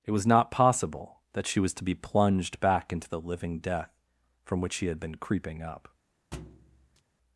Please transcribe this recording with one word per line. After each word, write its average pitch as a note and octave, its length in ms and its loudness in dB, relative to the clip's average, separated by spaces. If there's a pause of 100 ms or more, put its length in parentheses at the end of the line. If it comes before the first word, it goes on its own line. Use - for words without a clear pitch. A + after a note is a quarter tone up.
It G#2+ 60 -4
was G#2+ 160 2
not A#2 240 6
possible G2+ 680 2 (120)
that G2 140 -4
she - 120 0
was F#2+ 160 2
to - 80 -10
be F#2 100 -2
plunged G2 640 2
back F#2+ 320 2
into E2+ 180 -6
the E2 120 -8
living E2+ 400 -6
death E2 320 -6 (540)
from F#2 160 -2
which F2+ 120 -4
she - 140 -4
had E2 120 -4
been D#2 180 -10
creeping E2+ 440 -6
up. D#2+ 280 -14 (1500)